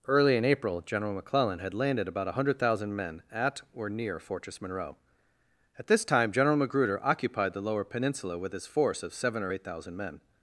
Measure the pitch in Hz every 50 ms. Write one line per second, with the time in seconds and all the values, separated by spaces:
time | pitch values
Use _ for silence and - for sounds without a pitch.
0 | _ - 135 143 143 143 131 113 113 135 143 139 - 104 87 87 85 - 117 104
1 | 107 104 101 95 - - - 139 131 104 92 85 95 95 92 107 135 139 135 113
2 | 95 90 87 98 95 95 - 127 139 143 135 - 123 117 113 101 104 101 101 101
3 | 95 82 80 80 - _ - 110 123 139 - - - _ _ 123 107 104 104 110
4 | 117 104 87 80 - - 98 87 - - - - 98 92 92 95 87 73 - _
5 | _ _ _ _ _ _ _ _ _ _ _ _ _ _ _ - 120 - 214 220
6 | - - 151 120 117 107 92 127 139 147 151 147 139 123 - 139 131 104 98 98
7 | - 135 156 - - 117 - 107 98 92 87 101 101 107 107 104 98 - - 120
8 | 127 139 131 - - 92 87 87 92 95 101 92 - - - 151 147 110 90 -
9 | - 85 - - - 123 110 113 101 92 92 95 - 95 85 82 - 92 87 92
10 | 101 87 73 - _ _ _ _